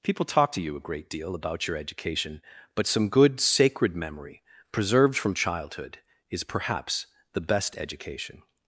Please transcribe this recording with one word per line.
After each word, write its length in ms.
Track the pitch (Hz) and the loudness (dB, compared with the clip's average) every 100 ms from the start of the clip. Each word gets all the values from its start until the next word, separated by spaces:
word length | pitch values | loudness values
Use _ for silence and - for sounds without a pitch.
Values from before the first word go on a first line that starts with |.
People 220 | - 190 | -2 -2
talk 300 | 170 - 143 | 2 4 4
to 80 | - | 0
you 160 | 82 73 | -4 -6
a 40 | |
great 280 | 78 76 - | -6 -8 -6
deal 260 | 78 85 | -8 -6
about 320 | 87 80 82 - | -6 -4 -4 -4
your 80 | |
education, 640 | 78 76 - - 80 80 76 - - - | -4 -6 -8 -6 -4 -6 -10 -16 -20 -8
but 140 | - 104 | -2 0
some 220 | 113 107 | 2 4
good, 320 | 131 143 131 | 6 6 6
sacred 560 | - - 135 - 107 85 | 2 6 4 4 -2 -2
memory, 440 | 80 73 69 - _ - _ | -8 -10 -14 -18 _ -20 _
preserved 460 | - 98 123 135 135 | -2 4 6 6 4
from 160 | 107 | -2
childhood, 680 | 90 95 85 73 - 64 - _ _ _ | 0 -2 -4 -8 -10 -12 -16 _ _ _
is 140 | 95 | -6
perhaps 640 | - - - 90 - - - _ _ | -4 -4 -2 -4 -2 -6 -6 _ _
the 80 | - | -6
best 360 | 80 101 - - | 0 0 0 -6
education. 680 | 78 80 - 69 - - _ _ | -10 -10 -10 -10 -12 -14 _ _